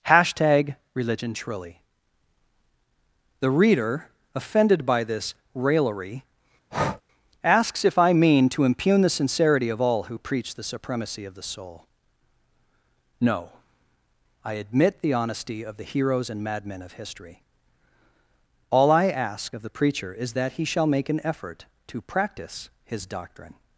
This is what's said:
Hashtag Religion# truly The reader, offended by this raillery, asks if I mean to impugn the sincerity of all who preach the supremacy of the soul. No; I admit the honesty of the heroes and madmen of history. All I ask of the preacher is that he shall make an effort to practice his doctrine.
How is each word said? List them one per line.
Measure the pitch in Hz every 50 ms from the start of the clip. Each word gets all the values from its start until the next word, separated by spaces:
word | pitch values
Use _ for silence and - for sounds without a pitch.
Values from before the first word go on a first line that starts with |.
| _
Hashtag | - 156 170 175 - - - 156 151 147 143 147 143 135 _ _ _ _
Religion# | 127 120 117 113 107 123 117 110
truly | - - 127 110 95 90 85 85 _ _ _ _ _ _ _ _ _ _ _ _ _ _ _ _ _ _ _ _ _ _ _ _ _ _ _ _ _ _ _ _ _
The | 135 131
reader, | 131 156 202 226 202 135 110 110 123 156 - _ _ _ _ _ _
offended | 131 - - - 214 214 214 196 160 135
by | 131 123 117 117
this | 110 113 107 - - - _ _ _ _
raillery, | 131 127 139 156 160 143 117 104 98 92 95 113 131 _ _ _ _ _ _ _ _ _ _ - - - - - - _ _ _ _ _ _ _ _ -
asks | 160 185 226 226 - - - -
if | 196 -
I | 180 170 180 180
mean | 160 165 165 151 135 131 127
to | - - 139
impugn | 127 123 - - 190 196 196
the | 190 170
sincerity | - - 147 131 - - 165 151 151 131 123 117
of | 113 107
all | 127 123 120 107 90
who | - 117
preach | 113 _ - 139 127 - - -
the | - 113
supremacy | - - 117 - - 127 117 110 - - - 101
of | 98 92
the | 98
soul. | 92 - - 107 95 90 85 82 _ _ _ _ _ _ _ _ _ _ _ _ _ _ _ _ _ _ _ _ _ _ _ _ _ _ _ _
No; | 123 120 107 90 87 - - - _ _ _ _ _ _ _ _ _ _ _ _ _ _ _ _ _
I | 110 107
admit | 107 104 104 117 131 160 196 190 _
the | - 156 131
honesty | 120 117 113 110 - - - 113 107 113
of | 110 104
the | 107 98
heroes | - - 143 135 135 131 127 123 -
and | 110 104 107
madmen | 107 107 107 101 101 98 92
of | 92 90 -
history. | - 110 - - - 92 85 85 _ _ _ _ _ _ _ _ _ _ _ _ _ _ _ _ _ _ _ _ _ _ _ _ _ _ _
All | - 131 135 147
I | 156 165 185
ask | 196 147 131 123 104 104 104 - - -
of | 113
the | 110 110
preacher | _ - 147 147 143 - - 92 92
is | 107 123 120 113
that | 127 127 131 -
he | - 160
shall | - - 175 156
make | 156 143 139 135 -
an | 151 156 -
effort | 160 156 - - 87 85 - - _ _ _ _
to | - - 117
practice | - - - 185 202 202 _ - 82 - - - - - _ _ _
his | - 117 104 90
doctrine. | 95 104 92 87 - _ - 85 80 - _ _ _ _